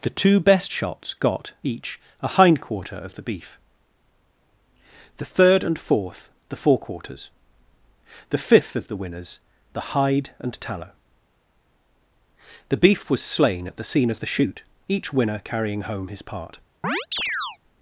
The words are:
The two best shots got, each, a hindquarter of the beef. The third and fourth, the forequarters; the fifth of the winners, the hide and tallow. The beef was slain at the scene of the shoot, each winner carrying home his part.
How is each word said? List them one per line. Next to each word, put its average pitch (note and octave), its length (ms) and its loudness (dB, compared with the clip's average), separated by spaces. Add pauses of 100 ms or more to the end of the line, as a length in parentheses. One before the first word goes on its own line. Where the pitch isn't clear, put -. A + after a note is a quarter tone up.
The - 80 -4
two G3 300 4
best F#3 320 4
shots - 420 -6
got, - 400 -2 (100)
each, - 360 -6 (220)
a C3+ 80 -6
hindquarter C#3 680 4
of F#2 200 -12
the G#2+ 60 -12
beef. F#2+ 380 -10 (1600)
The - 80 -8
third F#3 380 4
and E3 140 -2
fourth, - 540 -2 (180)
the C3+ 60 -8
forequarters; G2 760 -2 (1000)
the C#3+ 80 -2
fifth - 360 4
of A#2 120 -6
the A2 80 -6
winners, F2+ 440 -10 (340)
the - 200 -8
hide C#3 460 0
and B2 200 -8
tallow. F2 320 -10 (1800)
The C#3 80 0
beef F#3+ 340 4
was B2+ 120 0
slain F#2 440 0
at F#2 100 -10
the A2+ 80 -10
scene B2 260 2
of G#2 120 -4
the - 40 -8
shoot, - 380 -2 (240)
each G3 240 -4
winner G#2+ 320 0
carrying G#2+ 380 -4
home F#2+ 260 -8
his F#2 140 -12
part. - 380 -12 (1200)